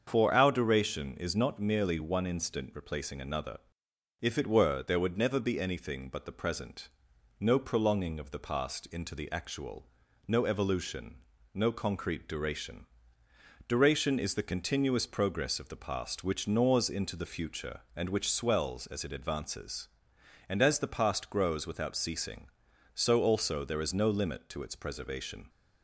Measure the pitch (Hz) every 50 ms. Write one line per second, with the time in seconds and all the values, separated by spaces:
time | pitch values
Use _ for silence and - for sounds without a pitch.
0 | _ - - 113 110 - - 123 135 143 123 123 120 110 110 107 104 - - 82
1 | 71 67 64 - 82 90 85 104 120 143 - - 104 104 107 104 101 90 85 80
2 | 78 80 90 92 92 90 87 85 - - - 73 67 - - 73 - - 76 73
3 | 71 - 71 69 65 69 76 76 69 64 52 - _ _ _ _ _ _ _ _
4 | _ _ _ _ - 117 113 - - - 110 113 95 76 69 65 67 - 90 87
5 | 90 92 87 101 117 127 131 135 113 123 113 71 92 92 90 82 - - 71 65
6 | 65 67 - 71 - - - - - 87 78 - 65 - - - - - _ _
7 | _ _ _ _ _ _ _ _ 101 110 123 139 127 - - 113 107 107 104 101
8 | 92 85 80 78 71 - - - - - 80 67 65 65 - - - - - 85
9 | 82 - - 71 76 - - 85 - - - - 71 60 50 - - _ _ _
10 | _ _ _ _ _ - 107 120 110 87 107 98 101 98 95 90 85 - - 67
11 | 57 55 - - - _ _ _ - _ _ 95 107 117 113 - - 104 101 -
12 | - 92 85 73 - - 82 76 76 76 76 - - - - - 53 _ _ -
13 | _ - _ _ _ _ _ - - - - - - - 120 120 139 147 156 143
14 | - 147 139 127 82 101 - - - - 92 90 - - 139 139 139 135 127 117
15 | - - - - 104 98 82 80 69 67 - - 69 - - - - - 67 62
16 | 60 - - - - 92 95 - - 104 104 113 123 127 127 123 104 - - 101
17 | 95 - - 82 85 - - - 82 73 - - - 62 - - - _ - -
18 | 90 90 95 101 - - - - 120 117 113 92 73 65 62 62 - - - 69
19 | - 73 71 67 65 82 78 76 76 - - - 50 - - - - _ _ _
20 | _ _ _ _ - - - - - - 95 101 123 147 147 - - - - -
21 | 117 104 98 - - - - 101 95 87 80 78 - 82 78 - 78 71 - -
22 | - 85 82 - - - 53 52 - - _ _ _ _ _ _ _ _ _ -
23 | - - 120 120 90 113 110 101 - - 80 71 69 69 78 76 78 78 90 98
24 | 107 110 104 101 101 82 67 - - _ - 76 65 - - - - 80 69 71
25 | 65 65 67 67 - - - 52 - - _ _ _ _ _ _